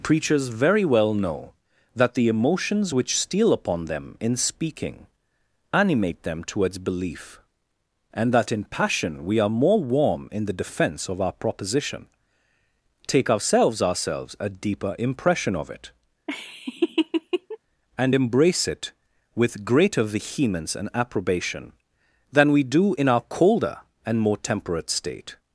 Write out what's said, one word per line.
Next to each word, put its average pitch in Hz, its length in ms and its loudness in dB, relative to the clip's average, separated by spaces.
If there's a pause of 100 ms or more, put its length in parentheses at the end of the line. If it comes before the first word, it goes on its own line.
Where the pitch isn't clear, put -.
Preachers 151 440 2
very 147 360 2
well 110 300 4
know 92 400 -4 (420)
that 123 200 2
the 120 120 4
emotions 160 680 0
which 127 260 -2
steal 202 320 2
upon 87 360 -2
them 73 340 -8
in 117 160 0
speaking - 720 -6 (680)
animate 143 500 2
them 82 220 -6
towards 92 340 -2
belief; 92 640 -6 (720)
and 117 200 0
that 117 200 2
in 104 100 -4
passion 92 600 -4
we 110 160 2
are 104 80 2
more 156 340 2
warm 120 480 0
in 107 140 -4
the 98 100 -4
defence - 540 -4
of 95 100 -6
our 90 140 -2
proposition, 110 760 -6 (1000)
take - 220 2
ourselves 123 520 2
ourselves 85 580 -2
a 101 100 -4
deeper 98 480 -6
impression 131 560 -2
of 76 160 -6
it, - 220 -16 (2000)
and 131 160 2
embrace 135 520 4
it - 280 -8 (420)
with 110 300 0
greater 135 380 4
vehemence 104 680 -2
and - 200 -6
approbation 90 800 -2 (580)
than 147 180 6
we 147 140 4
do 165 300 2
in 139 160 2
our 120 120 4
colder 175 580 2 (260)
and 113 160 0
more 104 160 2
temperate 90 520 -4
state. - 460 -8 (180)